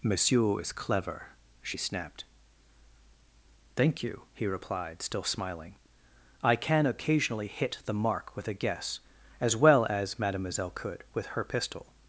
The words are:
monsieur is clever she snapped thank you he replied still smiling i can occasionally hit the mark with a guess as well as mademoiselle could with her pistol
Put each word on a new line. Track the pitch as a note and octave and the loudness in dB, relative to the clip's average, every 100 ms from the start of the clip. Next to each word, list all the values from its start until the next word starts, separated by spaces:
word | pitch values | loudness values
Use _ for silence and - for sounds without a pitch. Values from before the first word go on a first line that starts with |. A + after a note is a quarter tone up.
monsieur | A2 G2 - B2 A2 G2+ | 2 2 4 4 4 0
is | - | -4
clever | - - G2+ F2+ D#2+ - - _ _ | -8 0 0 0 -10 -14 -20 _ _
she | - - | -10 -6
snapped | - F#2+ D#2+ - - - _ _ _ - - - - _ _ _ _ - - - | -4 -4 -6 -12 -20 -20 _ _ _ -20 -20 -20 -20 _ _ _ _ -20 -8 2
thank | D3 C3 | 2 2
you | A#2+ F#2+ - | -6 -8 -16
he | - G#2 | -4 -2
replied | F#2+ - F#2 E2+ E2+ | -2 -4 -6 -6 -8
still | - G#2 | -6 -4
smiling | F2 - F#2 E2+ D#2+ - _ _ - - - _ | -4 -4 -6 -6 -12 -18 _ _ -20 -20 -20 _
i | B2+ A#2 | 2 2
can | - D#3 D3 | 4 4 4
occasionally | - - D#3 - A2 G#2+ | 2 2 2 2 -2 -6
hit | - C3+ - - | -2 -4 -2 -4
the | |
mark | G#2 A2 F#2+ - - | 0 0 0 -6 -8
with | G#2 | -6
a | |
guess | G2+ A2+ F2 - - _ - - - | -2 -2 -2 -6 -10 _ -20 -20 -4
as | A#2+ A2 | -2 6
well | D3+ C#3 G#2+ | 8 8 4
as | G2+ G2 - | 0 -2 -2
mademoiselle | G#2 F#2+ F#2 F2+ F2+ | -2 0 -4 -4 -6
could | - G#2 - - | -6 -8 -8 -6
with | - - | -6 -4
her | - | -6
pistol | - B2 - - - - | -2 -4 -4 -8 -14 -20